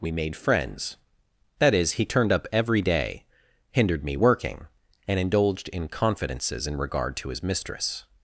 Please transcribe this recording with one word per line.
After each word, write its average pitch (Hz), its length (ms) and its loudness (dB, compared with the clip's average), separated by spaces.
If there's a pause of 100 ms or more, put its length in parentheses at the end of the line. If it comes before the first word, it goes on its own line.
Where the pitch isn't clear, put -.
We 82 100 -4
made 80 240 -2
friends 71 600 -2 (640)
that 139 160 6
is, 85 180 2
he 113 120 0
turned 117 260 2
up 90 200 0
every 113 300 2
day, 78 420 0 (460)
hindered 87 340 2
me 71 140 -4
working, - 500 2 (440)
and 95 100 2
indulged 98 480 2
in 85 220 -4
confidences 73 760 -2
in 73 120 -2
regard 67 400 -2
to - 100 -8
his 65 160 -6
mistress. - 640 -4 (180)